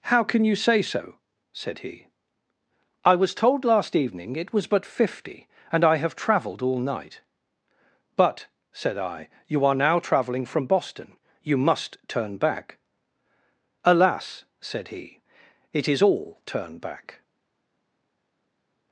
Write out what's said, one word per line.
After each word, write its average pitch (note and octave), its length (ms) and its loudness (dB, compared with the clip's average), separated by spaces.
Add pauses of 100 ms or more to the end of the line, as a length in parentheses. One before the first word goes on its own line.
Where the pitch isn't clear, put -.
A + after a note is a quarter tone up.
'How A#3+ 180 2
can A3 220 2
you A3 100 2
say A3 260 2
so?' F2+ 340 -6 (380)
said - 260 -10
he. - 280 -12 (960)
'I F#3 100 8
was F3+ 200 0
told B3+ 280 2
last A3+ 320 2
evening A2+ 400 -2
it D#3+ 180 -8
was G#3 140 0
but G3+ 180 0
fifty, - 640 -4 (240)
and E3 120 4
I D#3+ 140 6
have D3 180 -4
travelled A2+ 460 0
all B2+ 180 0
night.' B2 420 -6 (960)
'But,' - 320 2 (240)
said G#2+ 260 -4
I, F2 320 -8 (180)
'you D3 160 0
are C#3 120 2
now D3+ 240 2
travelling B2+ 460 0
from D3 200 -2
Boston. - 520 -2 (260)
You D3 140 0
must D3 400 0 (100)
turn G#2 300 -4
back.' - 400 -2 (1080)
'Alas!' F3 580 2 (180)
said - 280 -10
he, F2+ 320 -14 (520)
'it D3 160 -2
is C#3 120 2
all C#3+ 440 2
turn E2+ 340 -8
back! - 380 -12 (1800)